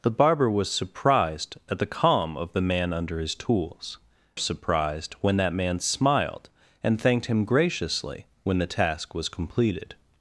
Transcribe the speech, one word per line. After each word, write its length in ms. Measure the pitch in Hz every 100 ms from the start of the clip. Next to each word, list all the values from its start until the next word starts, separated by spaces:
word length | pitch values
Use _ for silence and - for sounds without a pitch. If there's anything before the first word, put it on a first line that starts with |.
The 80 | 123
barber 380 | 110 147 160 123
was 220 | 104 95
surprised 840 | - 92 - 139 135 82 78 - - -
at 80 | 98
the 80 |
calm 500 | 101 - 165 135 80
of 180 | 73 87
the 80 | 98
man 300 | 92 90 87
under 280 | 85 85 80
his 160 | 80
tools, 640 | - - 110 80 - - - _ _ _ -
surprised 800 | - 80 - 80 76 76 - -
when 160 | 101 98
that 160 | 92
man 260 | 90 90 90
smiled 720 | - - 139 139 80 50 - _ _ _
and 160 | 117 110
thanked 280 | 127 123 -
him 180 | 110 104
graciously 800 | 127 175 - 80 - - - - _
when 140 | 98 92
the 100 | 85
task 460 | - 87 78 -
was 160 | 85 78
completed. 680 | - 82 - 117 87 - - _ _